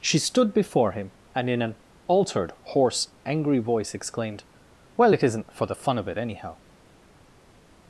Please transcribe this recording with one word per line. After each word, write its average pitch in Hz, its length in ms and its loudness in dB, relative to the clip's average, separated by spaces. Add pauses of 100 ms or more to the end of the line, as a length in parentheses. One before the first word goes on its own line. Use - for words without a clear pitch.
She - 140 2
stood 226 340 2
before 135 420 2
him 101 200 -8 (220)
and 123 120 -2
in 123 140 0
an 113 160 -4 (300)
altered, 180 440 0 (100)
hoarse, - 480 0 (140)
angry 147 360 0
voice 113 340 -2
exclaimed: 110 500 -8 (540)
"Well, 226 160 6
it 147 140 4
isn't 110 280 -2
for - 140 -4
the 110 80 -6
fun 123 260 -2
of 98 80 -4
it, 90 120 -6
anyhow!" 104 400 -8 (1300)